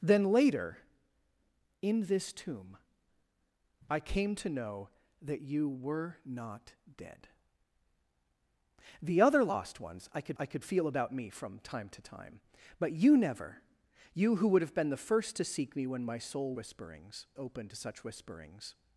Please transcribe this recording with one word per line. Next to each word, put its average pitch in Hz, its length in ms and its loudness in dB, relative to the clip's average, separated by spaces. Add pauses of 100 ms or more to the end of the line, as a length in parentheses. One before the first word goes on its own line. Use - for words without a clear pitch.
Then 196 300 6
later, 151 480 4 (1000)
in 214 200 2
this 190 320 0
tomb, 98 440 -10 (1120)
I 151 100 0
came 202 360 0
to 202 140 -4
know 107 400 -4 (320)
that 143 200 -6
you 147 280 -2
were 151 560 -6
not 120 480 -10 (240)
dead. - 300 -18 (1700)
The 170 220 4
other 277 220 8
lost 117 360 -2
ones 87 320 -12
I 147 100 -4
could - 180 -8
I 143 100 -4
could - 180 -8
feel 175 240 0
about 135 240 -2
me 123 180 -6
from 98 300 -12
time 107 300 -10
to - 120 -20
time, - 380 -16 (400)
but 165 100 0
you 214 260 8
never, 139 460 0 (520)
you 214 220 4
who 202 120 4
would 185 140 6
have 156 120 -6
been 156 160 2
the 135 60 0
first - 400 -2
to 165 80 -2
seek - 320 -4
me 135 100 -2
when 127 180 -4
my 117 140 -4
soul 135 380 -6
whisperings 90 800 -14
open 123 300 -10
to 104 80 -18
such - 300 -10
whisperings. 87 720 -14 (180)